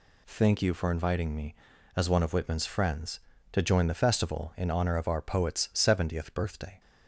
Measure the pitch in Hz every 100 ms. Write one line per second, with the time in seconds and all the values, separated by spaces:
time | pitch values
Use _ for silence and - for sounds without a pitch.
0 | _ - - - 110 101 95 85 90 85
1 | 87 90 82 76 76 - - - - -
2 | 87 87 82 92 - 80 - - 92 76
3 | 80 - - - _ - 87 92 85 80
4 | 123 - 85 78 82 - 90 82 90 85
5 | 82 80 - 95 85 - - - - 98
6 | 82 80 - - - - - - _ _